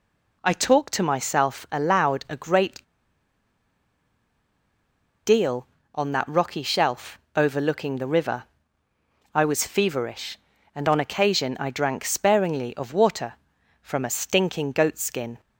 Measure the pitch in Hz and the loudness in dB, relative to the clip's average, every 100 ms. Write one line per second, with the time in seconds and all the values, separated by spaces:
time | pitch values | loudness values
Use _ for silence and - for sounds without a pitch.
0 | _ _ _ _ - 175 - 269 294 - | _ _ _ _ -2 0 4 4 4 -2
1 | 165 135 - 151 139 - - 147 151 190 | 0 0 0 2 2 -2 -8 -4 2 2
2 | 147 135 - 147 160 185 190 - _ _ | 2 0 -6 -12 2 2 2 -4 _ _
3 | _ _ _ _ _ _ _ _ _ _ | _ _ _ _ _ _ _ _ _ _
4 | _ _ _ _ _ _ _ _ _ _ | _ _ _ _ _ _ _ _ _ _
5 | _ _ - 220 156 123 - _ _ - | _ _ 2 4 4 -2 -8 _ _ -6
6 | 143 135 - 160 170 160 131 - 147 123 | -4 -2 0 0 0 -6 -4 0 0 -2
7 | - - _ - 147 139 147 147 147 131 | -14 -20 _ 0 2 2 -2 -2 -6 -4
8 | 131 165 147 117 - _ _ _ _ _ | 0 0 0 -6 -10 _ _ _ _ _
9 | _ _ _ 151 151 143 - - 202 139 | _ _ _ 0 2 0 0 0 0 -2
10 | 117 117 - - _ _ _ 143 143 151 | -6 -8 -14 -14 _ _ _ -4 0 2
11 | 143 - 202 190 135 131 139 131 143 131 | 0 0 2 2 -2 -4 -6 -2 -2 -2
12 | - - 196 214 185 147 120 - 123 160 | -6 0 2 4 2 -2 -6 -8 -4 2
13 | 220 - 120 - _ _ _ _ - 139 | 2 2 -10 -12 _ _ _ _ -6 -4
14 | 123 - - 185 185 - 143 135 156 - | -2 -4 0 2 2 -2 -4 2 2 0
15 | - 127 117 117 _ | -8 -8 -10 -12 _